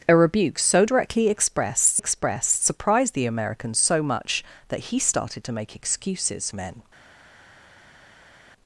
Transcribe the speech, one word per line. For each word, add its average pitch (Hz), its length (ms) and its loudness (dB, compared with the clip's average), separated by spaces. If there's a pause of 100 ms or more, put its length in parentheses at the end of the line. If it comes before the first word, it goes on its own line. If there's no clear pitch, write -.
A 170 60 10
rebuke 170 440 4
so - 240 4
directly 220 460 2
expressed - 680 0
expressed - 680 -2
surprised 220 500 0
the 127 120 -2
American 113 460 -4
so 165 300 2
much - 420 -4 (240)
that - 120 -6
he - 180 -6
started - 460 -2
to 127 80 -8
make 110 240 -10
excuses - 760 -6
men. 92 320 -12 (1800)